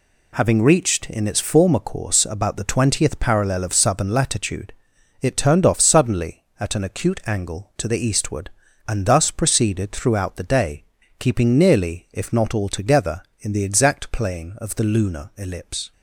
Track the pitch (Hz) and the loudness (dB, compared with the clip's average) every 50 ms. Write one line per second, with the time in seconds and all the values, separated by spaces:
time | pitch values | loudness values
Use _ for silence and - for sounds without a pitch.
0 | _ _ _ _ _ _ - - 120 107 113 110 107 139 175 180 - - - - | _ _ _ _ _ _ -4 -2 2 2 4 4 6 6 4 4 2 -2 -4 -4
1 | - - - 110 107 104 - - - - - 156 175 190 147 101 - - - 87 | -6 -8 -6 -4 -4 -2 -2 -4 -4 4 4 4 6 6 2 0 -2 -6 -10 -10
2 | - 82 - - - - - 101 110 104 - - - - - 127 131 139 135 - | -6 -2 0 0 0 0 -2 -2 -2 -2 -2 -4 -8 -2 0 2 2 2 2 2
3 | 160 139 - - - 123 113 104 104 98 92 92 92 87 - - - 113 95 - | 0 0 0 0 0 2 2 2 2 0 -2 -4 -4 -2 0 0 0 0 0 -2
4 | 101 95 107 131 135 - - - - - - - - - - _ _ _ _ _ | -4 -2 0 -2 -2 -2 -4 -6 -6 -6 -8 -10 -10 -14 -18 _ _ _ _ _
5 | _ _ _ _ - 127 - - - 139 156 190 175 117 87 - - - - 160 | _ _ _ _ -4 -4 -2 0 2 4 4 6 4 4 4 4 2 4 6 4
6 | 139 117 101 87 82 82 - _ _ _ _ _ 107 - - 107 98 95 _ - | 4 4 -2 -4 -4 -8 -10 _ _ _ _ _ -8 -4 -4 -4 -4 -6 _ -2
7 | - 175 190 - - - 107 95 90 85 80 92 104 _ _ - - 107 117 90 | -2 -2 -2 -2 -6 -6 -4 -4 -6 -8 -10 -10 -12 _ _ -8 -4 -4 -2 -2
8 | 120 113 101 - - - - 69 - - - _ _ _ _ _ _ - 110 101 | -2 -2 -2 -2 -4 -4 -8 -10 -10 -14 -20 _ _ _ _ _ _ -4 -4 -2
9 | 92 113 123 156 156 - - - 170 - - - 120 104 92 92 95 101 - - | 2 4 4 4 4 0 -2 -2 -2 0 2 2 0 0 0 -4 -6 -8 -8 -2
10 | - 127 110 101 92 - _ - 92 - 131 135 104 76 73 - _ _ _ _ | 0 0 0 0 -2 -4 _ -10 -2 0 0 0 0 -2 -6 -12 _ _ _ _
11 | _ _ _ _ - 131 113 - 120 120 120 139 175 190 151 104 87 85 82 87 | _ _ _ _ -2 -2 0 2 2 4 4 6 6 6 6 4 2 -2 -6 -10
12 | _ _ - 107 95 - - 117 110 107 - 110 101 95 - - 95 110 143 143 | _ _ -8 -8 -6 -2 0 0 0 0 -2 -4 -4 -4 -6 -6 0 2 2 2
13 | 101 82 78 - _ _ _ _ - 110 101 104 98 95 101 - 131 143 147 - | 2 0 -8 -8 _ _ _ _ -8 -4 -2 -2 -2 -2 0 2 2 2 2 0
14 | - - - - 113 95 90 85 82 85 101 - - 101 - - 113 107 107 113 | -8 -6 -4 -4 -2 -4 -4 -6 -10 -14 -12 -12 -12 -10 -4 -2 0 2 2 2
15 | 107 98 85 73 73 101 _ - 101 92 90 85 - _ - - - - _ _ | 0 0 -2 -8 -12 -14 _ -12 -12 -10 -10 -12 -12 _ -12 -12 -12 -12 _ _